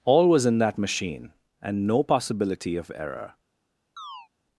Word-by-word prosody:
All 170 Hz, +8 st, +6 dB
was 150 Hz, -7 st, +5 dB
in 115 Hz, -1 st, +3 dB
that 110 Hz, -2 st, +1 dB
machine 90 Hz, -10 st, -4 dB, 0.3 s
and 100 Hz, 0 st, -3 dB
no 115 Hz, +7 st, +3 dB
possibility 105 Hz, -10 st, -2 dB
of 85 Hz, -3 st, -8 dB
error. -, -, -10 dB
105 Hz, 130 wpm, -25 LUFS, 95-125 Hz, 0.3 s, All